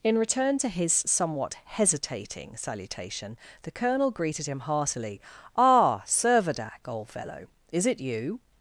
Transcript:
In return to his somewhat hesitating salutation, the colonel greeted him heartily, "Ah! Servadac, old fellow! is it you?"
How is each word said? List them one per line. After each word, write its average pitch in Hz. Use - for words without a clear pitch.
In 226
return 262
to 269
his 175
somewhat -
hesitating 113
salutation, 101
the 160
colonel 262
greeted 160
him 139
heartily, 131
"Ah! 233
Servadac, 170
old 110
fellow! -
is 180
it 254
you?" 131